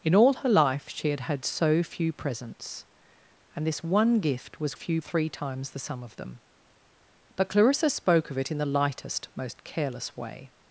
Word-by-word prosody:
In 160 +3 +4
all 240 +7 +9
her 260 0 -2
life 145 - +4
she 150 - -2
had 145 -2 -2
had 135 +1 -3
so 160 +1 +3
few 165 -1 -2
presents; 125 -6 -8 0.7
and 155 - -3
this 155 0 -2
one 215 +7 +4
gift 140 -9 -3
was 150 -2 -3
few 165 -1 -2
three 160 0 -1
times 135 -2 -6
the 135 - -8
sum 130 -2 -7
of 120 - -15
them. - - -12 1.0
But 190 0 +1
Clarissa 250 - +5
spoke 170 - +3
of 135 - -7
it 135 +2 -2
in 155 - -2
the 150 - -1
lightest, 140 -1 -1
most 130 -2 -8
careless 135 -7 -5
way. - - -10
150 Hz, 185 wpm, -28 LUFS, 135-170 Hz, 1.0 s, all